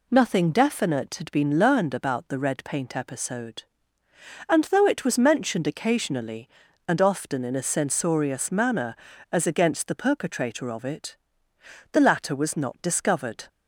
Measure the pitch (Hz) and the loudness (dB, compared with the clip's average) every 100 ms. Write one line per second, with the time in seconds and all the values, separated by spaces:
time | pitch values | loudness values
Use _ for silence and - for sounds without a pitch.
0 | _ 247 233 202 170 156 285 - 190 143 | _ 4 4 2 2 4 2 2 0 0
1 | - - 156 147 147 147 226 277 160 123 | -4 -10 -4 0 2 4 4 2 0 -2
2 | 139 120 - 135 139 131 - 147 127 - | -4 -4 -6 -4 -4 -4 -6 -8 -6 -8
3 | - 120 - 123 117 - _ _ _ _ | -10 -10 -8 -8 -10 -14 _ _ _ _
4 | _ _ - - - 320 311 392 403 - | _ _ -20 -18 2 2 4 4 4 4
5 | 262 233 262 311 190 180 151 - 220 233 | 0 4 4 4 0 -2 -2 -2 -2 -2
6 | - 131 113 110 123 _ _ _ - 165 | -2 -6 -6 -10 -14 _ _ _ -4 2
7 | 190 175 - 135 123 131 - 165 143 - | 2 2 -4 -4 -2 -4 -2 -2 -2 -2
8 | 175 160 147 131 - 185 247 208 120 - | 0 0 0 -2 -4 0 0 -2 -4 -8
9 | - - - 180 175 160 170 - - 151 | -20 -20 -4 -2 0 2 2 2 -6 -4
10 | 254 294 165 - 123 - 123 113 123 156 | -2 -2 -4 -4 -6 -6 -8 -6 -8 -8
11 | - - _ _ _ _ - - _ 311 | -12 -18 _ _ _ _ -20 -20 _ 4
12 | 262 165 - 135 156 - 139 - 175 - | 4 4 -2 -2 -2 -2 -4 -4 -4 -2
13 | - 170 120 107 - _ | 0 0 -2 -10 -18 _